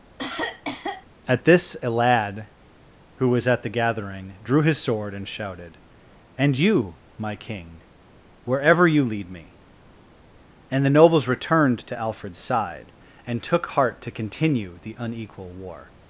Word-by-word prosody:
At 125 -1 +1
this 175 +2 +6
a 125 - -3
lad 115 -3 +1 0.7
who 130 -1 +1
was 125 0 +1
at 120 -1 +2
the - - -5
gathering 100 -5 -4
drew 140 +7 +3
his 155 -1 +2
sword 105 -5 -2
and 100 0 -11
shouted: 90 -7 -10 0.6
"And 140 0 +2
you, 150 - +1 0.2
my 105 -1 -6
King, 85 -7 -13 0.6
wherever 155 +8 +5
you 150 -4 +4
lead 105 -6 -5
me." 85 -4 -18 1.1
And 135 +1 +1
the - - +4
nobles 155 -1 +7
returned 130 -1 +2
to 125 - -10
Alfred's 110 -5 -7
side, - - -4 0.3
and 120 -1 -5
took 170 0 0
heart 135 -6 0
to 120 - -10
continue 110 - -3
the 110 +3 -13
unequal 110 -6 -10
war. 95 0 -16
115 Hz, 140 wpm, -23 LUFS, 100-135 Hz, 1.1 s, nobles